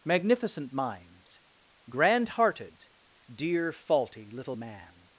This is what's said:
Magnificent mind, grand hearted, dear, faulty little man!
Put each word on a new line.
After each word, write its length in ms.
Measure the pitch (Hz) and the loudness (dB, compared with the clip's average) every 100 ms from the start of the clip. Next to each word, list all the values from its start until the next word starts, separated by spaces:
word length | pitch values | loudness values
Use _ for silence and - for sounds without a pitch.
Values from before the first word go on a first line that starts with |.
Magnificent 680 | 156 175 196 247 226 - 139 | 2 2 4 2 2 -4 -4
mind, 640 | 135 127 95 85 90 _ - _ _ _ _ - | -4 -4 -6 -16 -20 _ -20 _ _ _ _ -8
grand 420 | 123 170 240 233 | 2 4 4 0
hearted, 560 | - 220 - 92 _ - _ _ _ - | 2 2 2 -14 _ -20 _ _ _ -14
dear, 400 | 113 160 170 165 | -6 0 0 -2
faulty 600 | - - 151 113 113 104 | -6 2 2 2 -8 -12
little 240 | 117 135 | -12 -8
man! 540 | 120 117 101 87 87 90 | -8 -10 -14 -18 -20 _